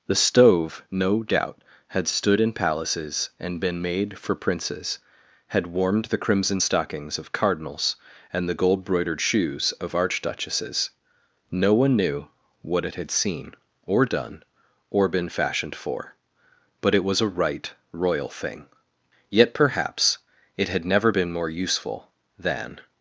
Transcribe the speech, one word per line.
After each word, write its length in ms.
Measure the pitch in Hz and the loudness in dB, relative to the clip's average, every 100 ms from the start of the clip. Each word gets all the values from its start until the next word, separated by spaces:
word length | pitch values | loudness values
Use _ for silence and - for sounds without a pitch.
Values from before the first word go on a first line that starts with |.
| - | 0
The 80 | |
stove 680 | 98 - 123 123 90 80 - _ | 0 4 8 8 8 0 -8 _
no 320 | 95 92 110 | 0 2 0
doubt 340 | 110 95 - - _ - _ | 0 0 -2 -8 _ -20 _
had 180 | 95 80 | -2 -2
stood 340 | - 104 101 | 0 2 4
in 120 | 113 | 2
palaces 760 | 113 87 78 82 85 78 - - _ | 0 -2 0 -4 -6 -6 -6 -8 _
and 220 | 90 87 | -8 -4
been 200 | 92 87 | -4 -2
made 360 | 87 87 101 92 | -2 -2 -4 -6
for 180 | - | -6
princes, 640 | 95 - 87 - - - - _ _ _ _ _ | -2 -2 -2 -4 -8 -8 -10 _ _ _ _ _
had 180 | 104 87 | -2 0
warmed 380 | 87 92 104 | 0 2 0
the 120 | 110 107 | 0 -4
crimson 440 | - 101 95 98 | 2 2 2 -2
stockings 600 | - 87 82 73 73 78 | 0 0 -2 -8 -8 -10
of 140 | 78 | -8
cardinals 640 | - 107 82 78 76 - - - - - | 0 0 0 -6 -6 -6 -6 -18 -20 -8
and 160 | 90 87 | -4 -2
the 60 | |
gold 300 | 82 92 95 | 2 2 2
broidered 360 | 95 90 85 80 | 0 0 0 -2
shoes 520 | - 113 82 69 - - | 0 0 0 -2 -6 -4
of 140 | 87 | -4
archduchesses; 960 | 87 92 - - - - - - - - _ _ _ _ _ _ | 0 0 -2 -6 -6 -6 -6 -4 -6 -6 _ _ _ _ _ _
no 240 | 92 95 | 0 4
one 220 | 107 139 120 | 4 4 4
knew 320 | 87 - - _ _ _ | 2 -2 -8 _ _ _
what 220 | - 87 | -2 -2
it 100 | 82 | -2
had 160 | - 82 | -6 -4
seen 440 | - 104 80 - - _ _ - | -2 -2 -4 -10 -18 _ _ 0
or 180 | 101 | 2
done 380 | 131 78 60 78 _ _ _ _ _ | 2 0 -4 -14 _ _ _ _ _
or 180 | 104 95 | 2 2
been 200 | 90 85 | 2 -2
fashioned 460 | - 73 - 78 | -2 -2 -2 -6
for; 400 | - - 62 - _ _ _ _ _ _ _ | -8 -6 -6 -8 _ _ _ _ _ _ _
but 140 | 104 | 2
it 100 | 98 | 2
was 160 | 95 95 | 2 0
a 60 | 110 | 0
right 460 | 87 80 73 - - _ | 2 0 0 -10 -16 _
royal 380 | 82 90 78 69 | -2 0 0 -2
thing. 380 | - 76 52 - _ _ _ _ _ _ | -6 -8 -8 -18 _ _ _ _ _ _
Yet 220 | 101 117 | 4 4
perhaps 680 | - 143 - - - - - _ _ _ - | 4 2 2 -4 -2 -2 -2 _ _ _ -4
it 120 | 98 | -2
had 160 | 95 | -2
never 260 | 85 98 110 | 2 4 4
been 240 | 98 87 | 2 0
more 160 | 85 82 | -2 -4
useful 600 | 80 92 - - 53 - _ _ - | -4 -4 -4 -6 -10 -14 _ _ -6
than 420 | - 123 117 - - _ | -4 -4 -6 -14 -20 _